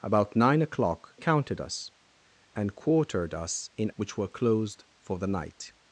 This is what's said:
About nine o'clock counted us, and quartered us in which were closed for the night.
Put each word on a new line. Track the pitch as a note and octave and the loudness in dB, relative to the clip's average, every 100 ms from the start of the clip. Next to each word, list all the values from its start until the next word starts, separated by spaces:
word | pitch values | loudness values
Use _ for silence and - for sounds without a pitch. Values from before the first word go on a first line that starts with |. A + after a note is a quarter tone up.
About | A2+ G#2 G2+ | 4 2 4
nine | A2+ A#2+ D3+ | 4 6 4
o'clock | D3+ - G2 E2 - - | 2 0 0 0 -8 -6
counted | - D#3 C3 F#2 | 0 2 0 -6
us, | C2+ - - _ _ _ _ _ _ | -6 -10 -12 _ _ _ _ _ _
and | - G2+ - | -4 -4 -2
quartered | - D#3+ D3 G2 E2+ | 2 2 2 -2 -4
us | D#2+ E2+ - - - | -6 -6 -8 -10 -4
in | G#2+ - | -4 -4
which | G#2+ - | -6 -4
were | G2 | -6
closed | - A#2+ A2 G#2+ - _ _ | 0 2 2 0 -8 _ _
for | - F#2 | -8 -4
the | G2 | -2
night. | F#2+ D2+ _ - _ _ | -2 -6 _ -20 _ _